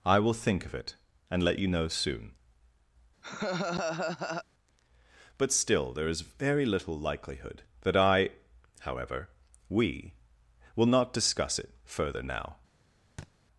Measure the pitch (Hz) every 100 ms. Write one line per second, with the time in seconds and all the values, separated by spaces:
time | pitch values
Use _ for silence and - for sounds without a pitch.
0 | 92 101 110 113 - 92 - 60 - -
1 | _ _ _ 90 87 - 92 87 80 -
2 | 92 60 53 - _ _ _ _ _ _
3 | _ _ - - 208 170 185 175 170 165
4 | 165 170 123 170 - _ _ _ _ _
5 | _ - - - 135 - - 95 65 64
6 | 80 82 80 - 139 147 131 95 - 78
7 | 76 73 - 69 - - - - 92 92
8 | 95 95 95 - _ - _ - - 64
9 | 62 64 90 _ _ _ _ 98 104 64
10 | 87 - _ _ _ _ - - 117 127
11 | 123 117 - - 73 - - - - -
12 | 76 64 65 60 - - _ _ _ _
13 | _ - - _ _